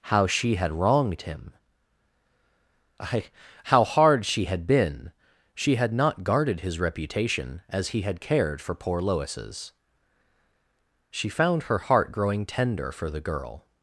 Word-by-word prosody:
How 100 -2 +4
she 115 +5 +2
had 90 -4 -2
wronged 100 - +2
him - - -12 1.5
I - - -4 0.4
How - - +7
hard 155 -8 +5
she 100 0 0
had 90 -2 -5
been! 75 - +2 0.4
She 140 -2 +2
had 120 -2 0
not 140 +7 +1
guarded 135 - +1
his 90 -3 -5
reputation 85 - -3
as 95 0 -3
he 115 -3 -3
had 95 -3 -5
cared 75 - 0
for - - -6
poor 90 -1 -4
Lois's. 95 +1 -5 1.4
She - - -3
found 160 - +1
her 115 -5 0
heart 80 - +3
growing 100 0 -1
tender 120 0 -2
for 80 - -7
the 75 0 -8
girl. - - -8
100 Hz, 145 wpm, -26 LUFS, 85-125 Hz, 1.5 s, How